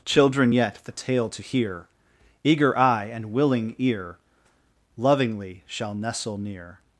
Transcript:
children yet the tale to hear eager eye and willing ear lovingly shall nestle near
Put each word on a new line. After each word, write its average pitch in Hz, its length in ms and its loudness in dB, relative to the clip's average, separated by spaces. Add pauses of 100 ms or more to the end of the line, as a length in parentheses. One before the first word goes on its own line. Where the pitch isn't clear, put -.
children 135 480 4
yet 117 340 2
the - 80 -16
tale 123 360 -2
to 101 140 -12
hear 101 440 -4 (560)
eager 147 340 4
eye 117 340 2
and 110 200 -10
willing 120 460 0
ear 104 420 -2 (800)
lovingly 110 680 0
shall 104 280 -8
nestle 107 440 -6
near 98 420 -12 (200)